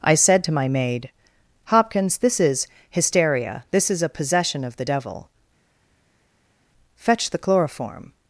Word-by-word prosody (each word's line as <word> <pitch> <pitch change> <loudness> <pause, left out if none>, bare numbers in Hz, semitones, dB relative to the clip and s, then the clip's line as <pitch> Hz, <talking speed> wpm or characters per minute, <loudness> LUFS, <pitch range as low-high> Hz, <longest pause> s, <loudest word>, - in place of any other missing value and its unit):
I 155 - +5
said 185 +3 +6
to 165 - -2
my 140 -3 -1
maid: 130 -1 -3 0.5
'Hopkins, 210 -5 +2
this 245 0 +1
is 135 -7 +1 0.2
Hysteria. 150 - 0
This 195 +1 +2
is 185 -4 -2
a 165 - +1
possession 155 -1 -1
of 120 -1 -10
the 130 - -7
devil. 140 0 -6 1.7
Fetch 235 0 0
the - - -4
chloroform. 185 -7 -2
160 Hz, 135 wpm, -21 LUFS, 135-190 Hz, 1.7 s, said